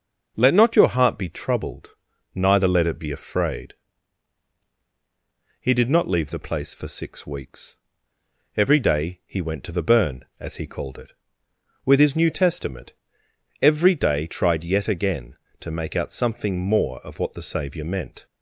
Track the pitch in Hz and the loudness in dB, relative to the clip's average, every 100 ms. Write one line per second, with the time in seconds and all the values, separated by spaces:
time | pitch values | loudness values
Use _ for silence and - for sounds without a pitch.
0 | _ _ _ - 127 175 226 226 143 110 | _ _ _ 2 4 6 6 6 4 4
1 | 123 - 87 - - 120 78 64 - _ | 2 2 -8 -6 -2 -2 -2 -10 -18 _
2 | _ _ _ 92 95 98 95 90 82 76 | _ _ _ 0 4 4 6 4 2 -2
3 | 76 69 - 92 82 64 62 - _ _ | -6 -8 -6 -2 -2 -4 -10 -20 _ _
4 | _ _ _ _ _ _ _ _ _ _ | _ _ _ _ _ _ _ _ _ _
5 | _ _ _ _ _ _ 131 123 120 160 | _ _ _ _ _ _ 0 2 4 2
6 | - 87 73 80 - 80 76 - 80 - | 2 0 0 -6 -4 -6 -6 -8 -8 -6
7 | - - - 71 67 - - - _ _ | -8 -10 -8 -8 -8 -16 -16 -18 _ _
8 | _ _ _ _ _ - 104 147 101 76 | _ _ _ _ _ -2 2 2 2 0
9 | 80 90 _ 101 80 78 - 85 80 117 | -2 -8 _ -6 -4 -6 -4 -4 2 2
10 | 82 64 - _ - - 78 - 69 - | 2 -4 -16 _ -10 -8 -8 -6 -8 -10
11 | - _ _ _ _ _ _ _ - 139 | -18 _ _ _ _ _ _ _ 2 4
12 | 147 147 165 - 185 - 80 62 60 _ | 4 4 0 2 0 0 -8 -10 -16 _
13 | _ _ _ _ _ _ 143 151 175 175 | _ _ _ _ _ _ 2 4 2 4
14 | 78 73 78 - 90 82 85 95 101 92 | 0 0 -4 0 2 2 0 0 0 -2
15 | 98 78 60 - _ _ - 80 80 92 | -2 -2 -8 -20 _ _ -6 -4 -4 -4
16 | 78 - 120 110 107 90 92 107 73 64 | -4 -2 -2 -2 -4 -2 0 0 0 -4
17 | 85 78 90 - - 82 71 76 78 95 | -12 -6 -6 -4 -4 -4 -6 -6 -6 -6
18 | 65 - _ _ | -6 -14 _ _